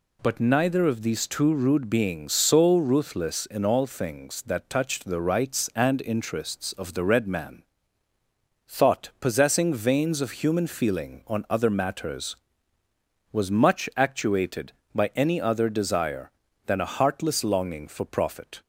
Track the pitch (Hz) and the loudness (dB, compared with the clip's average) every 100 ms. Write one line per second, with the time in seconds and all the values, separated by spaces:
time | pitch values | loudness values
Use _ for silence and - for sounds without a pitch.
0 | _ _ 120 110 120 139 175 180 170 117 | _ _ -4 0 2 4 2 2 0 0
1 | 113 110 - - 147 151 127 147 113 113 | -2 -2 -4 0 2 4 2 2 2 0
2 | 101 82 76 - - 151 175 180 135 139 | 0 -2 -4 0 4 6 6 4 4 2
3 | - 92 80 - - 104 101 123 135 - | 0 -4 -4 -4 -6 -2 2 2 0 -6
4 | 87 71 67 - 110 87 _ 131 131 - | -8 -8 -14 -14 -4 -4 _ -4 -2 -6
5 | 98 85 87 98 135 - - 113 127 135 | -4 -2 0 0 -2 -4 -4 0 2 2
6 | - 113 - 80 - - - - 92 90 | -2 -4 -4 -8 -8 -10 -10 -8 -6 -2
7 | 90 120 101 87 76 - _ _ _ _ | 2 2 2 -6 -6 -16 _ _ _ _
8 | _ _ _ _ _ _ _ - 135 104 | _ _ _ _ _ _ _ 4 4 4
9 | - _ 135 117 147 - 170 131 113 139 | -6 _ -2 2 2 4 0 0 0 2
10 | 156 151 131 - 151 170 170 - 117 90 | 0 -2 -4 -2 0 0 -2 0 0 0
11 | 69 65 - 104 - 110 117 98 95 - | -4 -14 -4 -4 -2 2 2 2 -2 -4
12 | 82 67 - - _ _ _ _ _ _ | -8 -6 -10 -12 _ _ _ _ _ _
13 | _ _ _ 110 95 104 156 - - - | _ _ _ -4 0 4 4 4 -4 0
14 | 135 - 117 98 90 - 69 _ _ 110 | 0 0 0 2 0 -6 -12 _ _ -2
15 | 104 - 147 175 110 113 113 107 95 90 | 0 2 0 0 -2 0 0 0 0 0
16 | 80 65 65 _ _ _ - 95 85 - | 0 -4 -12 _ _ _ -4 -2 -2 2
17 | 139 - 160 - 110 98 92 78 73 - | 0 2 -4 -2 0 0 -2 -8 -12 -10
18 | 98 - 80 - - - | -4 -2 -2 -4 -18 -20